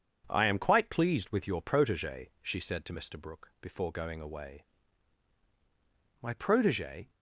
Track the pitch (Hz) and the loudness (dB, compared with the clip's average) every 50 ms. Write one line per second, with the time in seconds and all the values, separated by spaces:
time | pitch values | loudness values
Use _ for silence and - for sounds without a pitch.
0 | _ _ _ _ _ - - 95 107 107 98 98 - - 202 233 - _ - - | _ _ _ _ _ -2 2 4 4 4 4 2 4 4 4 4 4 _ 2 2
1 | 165 180 170 113 - - - 98 - - 92 82 - - - 143 147 120 95 78 | 4 4 2 0 0 -2 -2 -2 0 0 -4 -2 0 2 4 4 4 4 2 -2
2 | 80 73 65 65 73 - _ _ _ - - 92 - - 92 82 - - 87 80 | -2 -6 -8 -10 -12 -14 _ _ _ -6 -6 -4 -4 -4 -4 -6 -4 -8 -8 -8
3 | - - - 78 76 78 80 _ - _ _ _ - - - - 95 82 78 90 | -8 -10 -12 -12 -12 -12 -14 _ -18 _ _ _ -14 -12 -6 -4 -6 -4 -4 -6
4 | 82 82 80 80 78 76 78 76 73 69 69 73 _ _ _ _ _ _ _ _ | -6 -6 -6 -8 -8 -10 -10 -10 -10 -12 -14 -18 _ _ _ _ _ _ _ _
5 | _ _ _ _ _ _ _ _ _ _ _ _ _ _ _ _ _ _ _ _ | _ _ _ _ _ _ _ _ _ _ _ _ _ _ _ _ _ _ _ _
6 | _ _ _ _ - 120 117 _ - - 202 254 233 190 120 - 76 69 67 85 | _ _ _ _ -6 -6 -6 _ 2 2 4 4 4 4 2 0 -4 -8 -10 -14
7 | - _ _ _ | -14 _ _ _